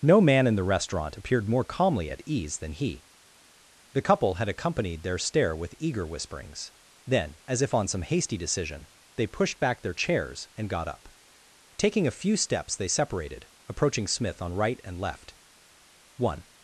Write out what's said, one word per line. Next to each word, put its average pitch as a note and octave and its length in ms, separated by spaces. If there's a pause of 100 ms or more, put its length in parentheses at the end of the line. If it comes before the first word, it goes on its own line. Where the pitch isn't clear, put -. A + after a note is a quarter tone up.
No E3+ 160
man C3+ 280
in A2+ 80
the G2 80
restaurant F2+ 560
appeared G#2+ 320
more A#2+ 160
calmly B2 440
at C2 160
ease G2+ 340
than D#2 120
he. D#2 320 (880)
The C3+ 100
couple A2+ 340
had F#2 120
accompanied F#2 560
their F2+ 140
stare G2+ 360
with E2+ 240
eager A2+ 300
whisperings. - 640 (340)
Then, G2 300 (120)
as B2+ 140
if C#3 120
on G#2+ 120
some F#2 180
hasty D#3 340
decision, D#2 500 (300)
they A2+ 80
pushed - 340
back B2 220
their F2+ 120
chairs D#2+ 640
and G#2+ 140
got E2 180
up. - 220 (680)
Taking G3+ 320
a A2+ 40
few G3+ 260
steps - 400
they G2 100
separated, E2 600 (200)
approaching A#2+ 400
Smith F#2+ 340
on F2 120
right G#2+ 320
and F2+ 140
left. F2+ 340 (800)
One E2+ 300 (180)